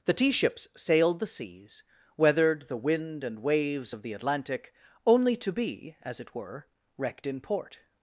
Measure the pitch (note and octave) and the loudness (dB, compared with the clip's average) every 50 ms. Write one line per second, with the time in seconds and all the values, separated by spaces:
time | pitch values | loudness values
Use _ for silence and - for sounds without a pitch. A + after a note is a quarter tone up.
0 | _ - F3 - B3+ C#4 C4 - - C3+ - - - - _ - - - D#3+ D#3+ | _ 0 2 2 4 4 4 4 4 2 0 0 -6 -4 _ -6 0 2 4 4
1 | E3 F3 F3 E3+ G#3+ - - - B2 F#2 F2 F#2 G2+ G#2+ - - - _ _ _ | 4 2 2 -2 -4 -2 -2 -4 -4 -6 -12 -18 -16 -14 -14 -14 -14 _ _ _
2 | _ _ _ - D#3 D3+ D3 D#3+ D#3+ D#3+ D#3+ D3 C3+ - C3+ A2+ A2+ D3 D#3+ D#3+ | _ _ _ 4 4 4 6 6 4 4 2 0 -4 -8 -8 -4 0 0 0 0
3 | D#3+ D#3+ D#3 D3+ C3+ A#2+ A2+ G#2+ A2 C#3+ D3+ D#3 D3 C#3+ C#3+ C#3 B2+ - A#2+ G#2+ | -2 -8 -8 -6 -6 -8 -8 -4 0 0 2 2 0 -2 -4 -4 -4 -4 -6 -6
4 | G#2+ A#2 G#2 G2+ A2+ C3+ C#3+ C#3+ C3 - C3+ B2 - - _ _ _ - _ _ | -6 -10 -10 -4 -2 -2 -2 -2 -4 -6 -8 -8 -8 -16 _ _ _ -20 _ _
5 | _ A#3 A#3 B3+ B3+ B3 A#3+ A#3+ - G3+ E3+ A#3 A#3+ E3+ A2 - - D#3 D#3 _ | _ 4 4 6 6 2 0 0 -2 -4 -2 -2 -4 -4 -6 -8 -14 -18 -18 _
6 | _ B2+ A#2+ - A#2 - _ A#2+ G2+ F2+ A2 C#3+ D3 _ _ _ _ _ _ - | _ -8 -6 -6 -8 -8 _ -12 -10 -10 -12 -14 -16 _ _ _ _ _ _ -6
7 | C3+ A#2+ - - - C#3 C3+ C3 - - G#3 F3+ - - - - _ _ _ _ | -6 -6 -6 -6 -8 -8 -8 -8 -4 -4 -4 -4 -4 -10 -18 -20 _ _ _ _